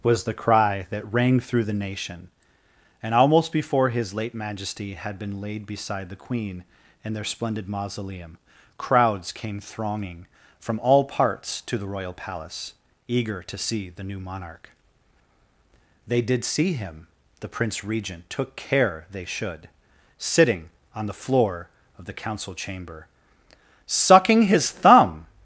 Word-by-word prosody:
was 120 -1 +3
the 110 - -4
cry 105 -4 +3
that 105 +1 -8
rang 125 +1 +4
through 120 -1 -1
the 110 0 -5
nation, 95 -3 -7 0.7
and 110 +1 -4
almost 155 +7 +6
before 140 -4 +1
his 115 -5 -4
late 110 +2 -5
Majesty 100 -2 -7
had 105 -1 -9
been 100 -2 -8
laid 105 0 -8
beside 100 -2 -8
the 100 - -12
Queen 100 -4 -7 0.4
in 110 - -5
their 105 -1 -6
splendid 110 -2 -5
mausoleum, 95 -4 -8 0.4
crowds 110 -8 +2
came 105 0 -9
thronging 100 -4 -8 0.3
from 115 -1 -5
all 135 +4 +6
parts 140 - -2
to - - -3
the 100 -2 -9
royal 95 -2 -7
palace, - - -10 0.3
eager 115 -6 -2
to - - -11
see 100 -2 -4
the 100 - -12
new 95 0 -9
monarch. 95 -3 -12 1.4
They 120 0 +1
did 125 0 -1
see 160 +8 +1
him, 90 - -10 0.3
the - - -9
Prince 110 -3 -4
Regent 100 -5 -6
took 135 -1 -6
care 110 - 0
they 95 -2 -10
should, - - -7 0.5
sitting 115 - +3 0.3
on 110 -1 -5
the 100 - -7
floor 100 -8 0 0.3
of - - -18
the - - -11
council 105 -3 -7
chamber, 90 -4 -10 0.8
sucking 190 +5 +8
his 195 - +4
thumb! 80 +1 +8
105 Hz, 145 wpm, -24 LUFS, 95-120 Hz, 1.4 s, sucking